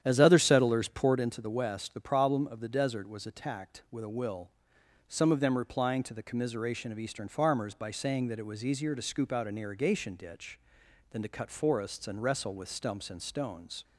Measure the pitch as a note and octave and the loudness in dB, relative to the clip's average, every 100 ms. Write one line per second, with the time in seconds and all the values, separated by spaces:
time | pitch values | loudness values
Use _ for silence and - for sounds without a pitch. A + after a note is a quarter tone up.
0 | C3 B2+ D#3 E3+ - C3+ B2 A2+ G#2+ - | 4 8 10 10 10 6 6 2 0 2
1 | C3+ B2+ A#2 A2+ G#2+ A#2 A#2+ G2 - A#2 | 2 4 0 -4 -4 -2 -2 -4 -8 -14
2 | - C#3 C3+ C#3 C#3+ A2+ A2+ C3 C#3 A2+ | -2 2 4 2 -2 -6 -4 0 0 -2
3 | G2 G#2+ A2 - D3+ A2 F#2+ - _ A2+ | -8 -10 -12 -10 -8 -8 -12 -18 _ -10
4 | A2 A2+ A#2+ F#2 F2 _ _ _ _ _ | -6 -4 -4 -6 -12 _ _ _ _ _
5 | _ - D#3+ D3+ C3+ B2+ A#2 - B2+ C3 | _ 2 4 6 4 2 -2 0 0 0
6 | B2 A2 - A#2+ B2 A2+ A#2 A#2 A#2+ G#2+ | -4 -10 -6 -4 -4 -4 -4 -4 -8 -8
7 | A2 - G2+ - D#3+ C3 G#2 - G#2+ - | -8 -10 -8 0 2 2 -2 -8 -8 -4
8 | C#3 C3+ B2 A2 G#2+ G#2+ B2 C3+ D3+ C3 | -2 -2 -2 -4 -8 -6 -4 -2 -2 -4
9 | A2 - C3 B2 G#2+ G#2 G#2 G2+ D3+ G#3 | -4 -2 -2 -2 -2 -6 -6 -2 0 0
10 | - F2+ F2 E2+ - - _ _ - _ | -4 -10 -12 -14 -16 -18 _ _ -20 _
11 | _ A2+ G#2+ - A2 - D3+ B2 G2 - | _ -6 -6 -6 -8 -2 0 0 -2 -10
12 | - G2+ B2 C#3 G#2+ F#2+ F2+ - B2 G2+ | -10 -4 -2 -2 -4 -8 -10 -6 -4 -6
13 | - F2+ - - C3 E2+ E2+ - - | -8 -10 -8 -6 -6 -8 -14 -16 -16